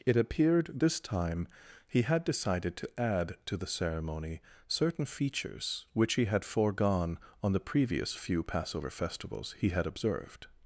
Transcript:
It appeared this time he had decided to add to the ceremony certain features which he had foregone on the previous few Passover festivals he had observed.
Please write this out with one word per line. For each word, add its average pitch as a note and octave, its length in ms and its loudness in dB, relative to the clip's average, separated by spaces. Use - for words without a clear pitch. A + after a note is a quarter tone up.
It A#2+ 120 6
appeared D#3+ 600 2
this D#3+ 200 4
time E2+ 480 -2
he A#2+ 160 2
had E3 220 0
decided F#2 520 -2
to - 220 -10
add G2 460 0
to - 120 -4
the E2 100 -6
ceremony D#2+ 760 -4
certain D#3 380 0
features - 880 -6
which A2 220 4
he B2 100 4
had G2+ 200 2
foregone G2 720 2
on G2 100 2
the F#2+ 80 2
previous A#2 540 0
few E2+ 280 0
Passover D2+ 480 -4
festivals E2+ 680 -6
he G#2 100 2
had E2+ 180 0
observed. - 600 -4